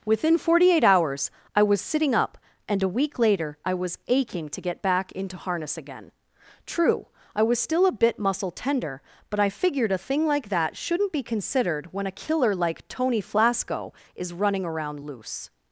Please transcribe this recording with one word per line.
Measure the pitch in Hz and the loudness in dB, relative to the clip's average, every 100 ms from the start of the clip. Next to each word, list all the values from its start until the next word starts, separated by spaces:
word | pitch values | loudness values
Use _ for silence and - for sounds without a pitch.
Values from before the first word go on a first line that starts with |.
Within | - 214 320 330 | 2 2 4 4
forty | - 339 359 | 4 6 6
eight | 330 | 6
hours, | 220 190 156 139 - _ _ | 6 4 2 -4 -8 _ _
I | - | 2
was | 208 202 | 4 2
sitting | - 302 294 | 0 0 2
up, | 214 135 - _ _ - | 2 0 -4 _ _ -4
and | 196 | -2
a | 185 | 0
week | 196 294 - | 0 -2 2
later | 226 190 151 147 | 2 2 -2 -6
I | 185 | -4
was | 185 180 - - | -4 -4 -8 0
aching | 262 262 175 151 | 0 0 -4 -6
to | - | -6
get | 175 170 | -6 -4
back | 190 180 190 | 0 0 -2
into | - 190 | -8 -8
harness | 175 190 175 151 - | -8 -6 -4 -6 -10
again. | 139 123 90 _ _ _ - - | -10 -14 -16 _ _ _ -20 -20
True, | - - 320 175 - _ _ | -8 0 2 0 -6 _ _
I | - | -2
was | 226 240 | 0 0
still | - 320 | 0 2
a | 370 | 2
bit | 233 226 - | 4 0 2
muscle | 202 185 185 | -4 -2 -6
tender, | - 269 285 160 135 _ - _ | -4 -2 -2 -4 -8 _ -20 _
but | 202 | 0
I | 202 | 0
figured | - 359 277 220 | 2 0 2 0
a | 190 | 0
thing | - 285 | -2 0
like | 311 294 202 | 2 0 0
that | 180 160 - | -2 -2 -4
shouldn't | - 349 403 | -4 -2 0
be | 294 | -2
considered | - 220 - 262 196 151 156 | -2 -4 0 0 0 -2 -4
when | 190 196 | -6 -6
a | |
killer | - - 320 233 | -6 -2 2 2
like | 185 170 165 _ | 2 -2 -2 _
Tony | - 254 233 | -4 0 0
Flasco | - 202 233 240 - 131 95 - - | 0 2 2 0 -6 -6 -6 -14 -20
is | - 175 | -12 -10
running | 170 202 196 | -2 -2 0
around | 180 160 151 147 | -4 -4 -6 -8
loose. | 147 123 - - - _ _ | -10 -12 -12 -14 -14 _ _